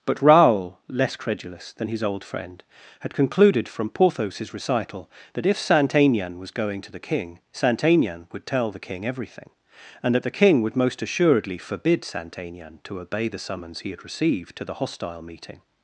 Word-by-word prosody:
But - - -2
Raoul, 120 - +7
less 130 0 -1
credulous 90 -6 -8
than 110 - -6
his 110 0 -5
old 100 -2 -3
friend, 90 +1 -10 0.4
had - - -8
concluded 190 +9 +4
from 110 -1 -5
Porthos's 125 - 0
recital - - -4 0.2
that - - -6
if 200 +2 +3
Saint 145 -9 +3
Aignan 110 -12 +3
was 95 0 -11
going 105 -4 -4
to - - -16
the - - -12
king, 85 0 -5
Saint 125 -3 0
Aignan 90 - +3
would - - -12
tell 125 -5 -1
the 95 - -14
king 95 +2 -9
everything, 125 -3 -8 0.5
and 125 0 +1
that 125 - +1
the 125 - -4
king 195 - +5
would 110 +3 -4
most 125 -1 0
assuredly 110 - +2
forbid 165 - -1
Saint 85 +1 -9
Aignan 85 -3 -13
to 100 -3 -10
obey 105 +6 -4
the 100 -3 -10
summons 85 -4 -9
he - - -8
had - - -12
received - - -2
to - - -8
the - - -8
hostile 85 -1 -7
meeting. 85 0 -16
110 Hz, 190 wpm, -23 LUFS, 90-135 Hz, 0.5 s, Raoul